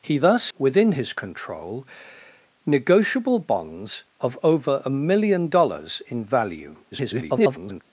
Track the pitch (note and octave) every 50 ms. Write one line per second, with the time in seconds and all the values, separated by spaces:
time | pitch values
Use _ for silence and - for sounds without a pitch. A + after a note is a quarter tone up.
0 | - - D3+ C3+ C#3 F3+ A#3 A#3+ - - - - C3+ C3+ C3 G3 A3 A3+ E3+ C#3
1 | A#2 - - - - F#2+ E2+ - - - F2+ D#2 D#2+ F2+ A2 B2+ C3 - - -
2 | - - - - - - _ _ _ _ _ _ _ - D3 C#3 C3 - F3 G#3
3 | G#3 - - C4 A#3 C4 B3 A3 D#3 - G#2+ F#2 D#2+ D#2 D#2+ F2 G#2 G#2+ - -
4 | _ _ _ _ - B2 B2 - - D#3+ D#3+ D#3 B2+ D3+ C#3 C3+ - - C3+ C3+
5 | D3 E3 G3 G#3+ G#3+ G#3 G3 F3 E3+ D#3 F3+ F3+ E3 A#2+ E2 D2+ D2+ E2 - -
6 | - - B2 A#2+ A2 G2+ C3+ B2 A2 G2 E2+ D#2 D2+ D2 D#2 - _ _ - -
7 | C3+ G#2+ G2 B2+ D3+ D3+ C#3+ E3+ A3 F#3+ C#3+ D#3 F2+ G2+ G2 - _ _